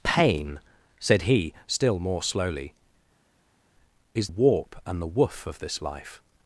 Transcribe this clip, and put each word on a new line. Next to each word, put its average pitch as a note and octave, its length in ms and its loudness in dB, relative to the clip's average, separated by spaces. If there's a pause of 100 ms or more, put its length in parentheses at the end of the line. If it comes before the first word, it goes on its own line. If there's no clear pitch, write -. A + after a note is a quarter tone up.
"Pain," D2 560 2 (400)
said G2+ 240 4
he F#2 300 2 (140)
still A2+ 320 0
more F2+ 240 -2
slowly, E2 500 -4 (1400)
"is G#2+ 140 -2
warp G#2 580 2
and F2 160 -6
the E2 60 -4
woof A2 400 -2
of D2+ 140 -10
this - 200 -8
life. C#2+ 400 -10 (260)